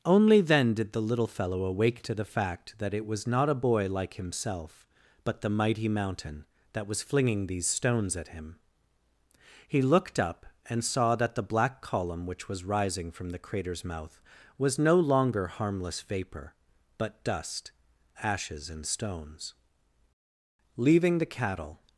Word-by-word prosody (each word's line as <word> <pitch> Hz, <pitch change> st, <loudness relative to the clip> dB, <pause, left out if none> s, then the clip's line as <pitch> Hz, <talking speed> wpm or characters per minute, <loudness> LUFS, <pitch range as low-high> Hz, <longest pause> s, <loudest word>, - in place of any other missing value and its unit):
Only 210 Hz, +4 st, +9 dB
then 150 Hz, -, +5 dB
did 110 Hz, -1 st, -3 dB
the 115 Hz, -, -1 dB
little 115 Hz, +1 st, +1 dB
fellow 95 Hz, -3 st, -3 dB
awake 110 Hz, +6 st, +1 dB
to 115 Hz, -, -4 dB
the 110 Hz, -1 st, -4 dB
fact 100 Hz, -3 st, -4 dB
that 100 Hz, -2 st, -4 dB
it 105 Hz, +1 st, -3 dB
was 110 Hz, +1 st, -5 dB
not 130 Hz, +5 st, +3 dB
a 150 Hz, -, +3 dB
boy 120 Hz, -6 st, +2 dB
like 95 Hz, -1 st, -4 dB
himself, 90 Hz, -4 st, -7 dB, 0.4 s
but -, -, -3 dB
the 110 Hz, -, -2 dB
mighty 110 Hz, +1 st, +1 dB
mountain, 95 Hz, -8 st, -4 dB, 0.3 s
that 110 Hz, -2 st, -5 dB
was 105 Hz, 0 st, -2 dB
flinging 120 Hz, -9 st, +1 dB
these 90 Hz, -1 st, -2 dB
stones 110 Hz, -7 st, +2 dB
at 85 Hz, -3 st, -9 dB
him. 80 Hz, 0 st, -15 dB, 1.1 s
He 145 Hz, -3 st, +2 dB
looked 175 Hz, +8 st, +4 dB
up -, -, -1 dB, 0.2 s
and 115 Hz, 0 st, -2 dB
saw 115 Hz, -1 st, +3 dB
that 120 Hz, 0 st, -1 dB
the -, -, -2 dB
black 110 Hz, +6 st, 0 dB
column 85 Hz, -1 st, -4 dB
which 90 Hz, 0 st, -9 dB
was 95 Hz, -2 st, -7 dB
rising 95 Hz, -3 st, -1 dB
from 90 Hz, +1 st, -10 dB
the 90 Hz, -, -9 dB
crater's 90 Hz, -4 st, -6 dB
mouth 80 Hz, -2 st, -10 dB, 0.4 s
was 135 Hz, +1 st, +1 dB
no 155 Hz, +3 st, +7 dB
longer 130 Hz, -, +4 dB
harmless 95 Hz, -2 st, -5 dB
vapor, 95 Hz, -3 st, -8 dB, 0.4 s
but -, -, -6 dB
dust, -, -, -4 dB, 0.5 s
ashes 75 Hz, +1 st, -3 dB
and 80 Hz, -2 st, -12 dB
stones. 80 Hz, -4 st, -5 dB, 1.2 s
Leaving 170 Hz, +7 st, +6 dB
the 165 Hz, -, +1 dB
cattle 90 Hz, -, -5 dB
105 Hz, 160 wpm, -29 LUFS, 90-120 Hz, 1.2 s, Only